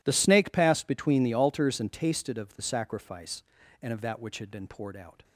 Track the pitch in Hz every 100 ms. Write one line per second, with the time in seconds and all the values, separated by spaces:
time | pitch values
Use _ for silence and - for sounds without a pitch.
0 | - 139 - 202 190 - 165 156 - 139
1 | - 139 123 113 139 151 143 - 107 -
2 | 165 160 - 113 101 - - 120 107 104
3 | - 90 82 - _ _ - _ 120 113
4 | 113 110 113 - 104 104 95 - 101 98
5 | 87 - _